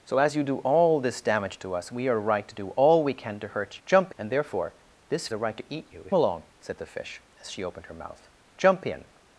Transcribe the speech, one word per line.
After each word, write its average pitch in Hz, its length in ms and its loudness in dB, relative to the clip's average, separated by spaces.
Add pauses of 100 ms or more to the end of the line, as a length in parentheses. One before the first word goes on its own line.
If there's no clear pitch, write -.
So - 120 0
as 143 180 2
you 151 80 0
do 139 140 -2
all 156 420 4
this 123 220 -2
damage 107 380 0
to 95 140 -8
us, 87 180 -6
we 120 160 -4
are 117 120 0
right 104 300 0
to - 80 -18
do 98 140 -8
all 156 340 4
we 139 100 0
can 104 260 -8
to 107 80 -8
hurt - 360 -6
jump, 185 340 4
and 107 120 -6
therefore 110 440 -2 (340)
this 165 240 -4
A 107 60 -6
right 110 200 -4
to - 120 -14
eat 151 220 -10
you - 140 -18
if 196 100 0
along," 101 300 4 (180)
said - 160 -10
the 82 80 -10
Fish, - 360 -12 (200)
as - 80 -18
she - 140 -8
opened 92 240 -10
her 85 60 -14
mouth; - 360 -16 (260)
"jump 185 300 4
in!" 82 180 -6 (340)